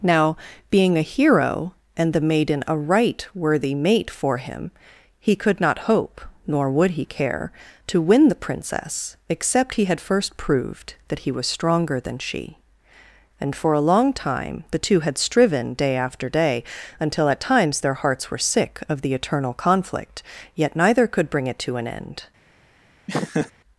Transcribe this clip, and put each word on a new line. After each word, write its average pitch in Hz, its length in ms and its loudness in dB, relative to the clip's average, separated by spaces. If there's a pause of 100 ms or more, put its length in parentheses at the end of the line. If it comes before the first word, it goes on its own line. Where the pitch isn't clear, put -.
Now, 160 340 4 (340)
being 185 280 4
a 156 100 0
hero, 180 640 2 (240)
and 165 160 0
the 160 80 2
maiden 151 460 2
a 156 100 -2
right 175 480 0 (100)
worthy 151 400 0
mate 180 340 2
for 135 280 -2
him, - 340 -10 (480)
he 208 160 2
could 196 260 0
not 156 180 2
hope, - 420 0 (260)
nor 139 240 0
would 170 200 2
he 156 140 -6
care, - 460 -6 (360)
to 180 120 0
win 226 280 6
the 185 80 4
Princess - 840 -8 (100)
except 254 460 0
he 208 120 2
had 180 140 0
first - 380 -4
proved - 560 -2 (140)
that 147 120 -4
he 139 120 -4
was 123 160 -4
stronger 165 520 0
than 120 180 -8
she; - 400 -10 (840)
and 143 160 -4
for 156 180 0
a 147 80 2
long 220 320 4
time - 580 -6
the 165 60 -4
two 175 240 2
had 151 180 -4
striven 143 560 2
day 135 220 0
after 127 340 -4
day 143 320 0 (360)
until 156 300 0
at 135 120 0
times 196 400 2
their 135 140 0
hearts 131 340 -2
were - 100 -6
sick - 500 -2
of 143 120 -4
the 135 140 -2
eternal 131 400 -4
conflict, - 680 -2 (320)
yet 151 200 -2
neither 226 320 4
could 180 240 -2
bring 135 160 -2
it 123 100 -6
to 123 200 -6
an 117 100 -6
end. - 400 -12 (1500)